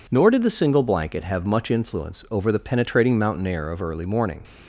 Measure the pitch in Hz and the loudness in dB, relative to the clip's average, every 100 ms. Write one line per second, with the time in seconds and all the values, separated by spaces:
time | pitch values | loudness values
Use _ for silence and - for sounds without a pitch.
0 | - 123 196 254 226 - 156 143 120 90 | 0 4 6 6 0 0 2 2 2 0
1 | 78 87 85 95 92 107 - 117 110 90 | -2 -6 -4 -4 0 -2 0 -2 -2 -6
2 | 78 87 - 107 104 107 - 123 117 123 | -8 -12 -6 -2 0 -2 -2 -2 2 2
3 | 120 117 104 87 92 87 76 85 85 80 | 4 4 2 0 -2 -2 -4 -6 -6 -6
4 | 87 110 107 76 - - | -4 -2 -2 -4 -14 -20